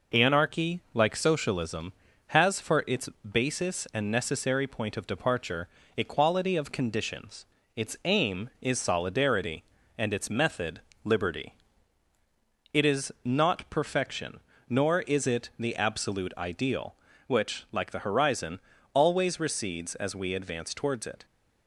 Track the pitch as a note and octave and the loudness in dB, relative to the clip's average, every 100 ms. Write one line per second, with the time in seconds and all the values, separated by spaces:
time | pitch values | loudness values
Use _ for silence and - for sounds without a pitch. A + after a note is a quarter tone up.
0 | _ A#2 B2 C#3+ D3+ - E3 F3 _ A#2+ | _ 6 6 6 4 0 -2 -4 _ 2
1 | A2 - D#3+ D#3 - F2+ E2 E2 F2 - | 2 4 2 2 0 -2 -2 -6 -8 -12
2 | _ _ _ D#3 F#3 F#3+ - D3+ - B2 | _ _ _ 4 4 0 0 0 2 -4
3 | - - G#2 A2+ C3+ - F3+ - - A2 | -4 -12 -2 0 0 -2 -4 -6 -6 -4
4 | G#2 A#2 - C#3 C3 C3+ C3+ - G#2+ A2 | 0 0 0 -2 0 0 -2 -4 -6 -6
5 | - G2 B2+ B2 - E2+ E2+ _ - - | -6 -2 0 0 -2 -8 -8 _ -10 -6
6 | G#2+ - D#3 F3+ F#3 F3 C#3+ - B2 G#2+ | -2 4 4 4 0 -2 -2 -4 -2 -2
7 | - - - - - _ _ - A2 - | -4 -8 -14 -18 -20 _ _ -8 -6 -4
8 | E3 G#3 A#2+ F2+ A#2 _ B2+ B2 - F2 | 0 2 2 -2 -8 _ -2 -2 0 0
9 | F2+ G2+ C#3 G#2+ F2 D#2+ _ _ _ - | 2 2 2 2 -2 -8 _ _ _ -4
10 | G#2+ G2 - A2 D#3 - E2 E2 _ - | -2 0 -2 0 0 0 -6 -6 _ -10
11 | G#2+ A2 F#2+ D2 C2 _ _ _ _ _ | 2 2 2 -4 -12 _ _ _ _ _
12 | _ _ _ _ _ _ _ D3+ D3 C#3 | _ _ _ _ _ _ _ 2 4 2
13 | - - B2 C3 D#3+ - - E3 C#3+ D3 | -4 -6 -2 2 2 0 -4 -4 -2 -2
14 | B2+ - - - _ _ _ A#2+ D3+ F3 | -2 -6 -10 -14 _ _ _ 2 4 2
15 | - C#3+ C3 A#2+ - - A#2 - G#2+ A2 | 2 0 2 0 -2 -6 -4 0 0 0
16 | - G2 F#2 - F2 E2+ C3 F#2+ - _ | -4 -2 -4 -4 -6 -2 -2 -2 -6 _
17 | _ - - A#2+ G#2 - - G2+ F#2 F2+ | _ -20 0 0 0 -6 -4 -4 -4 -4
18 | G#2 G#2+ D3 A#2 E2 F2+ _ - _ C3+ | 0 2 2 0 -4 -8 _ -20 _ 4
19 | D#3+ F3+ F#3 E3 D#3 - G2+ E2+ E2+ - | 4 4 0 -2 -4 -2 -4 -4 -2 0
20 | G2+ F#2+ F#2 F#2 F#2 E2 E2 - C#3+ B2+ | 0 0 -2 -2 -4 -8 -6 -4 -2 -2
21 | - - - _ _ _ | -6 -12 -18 _ _ _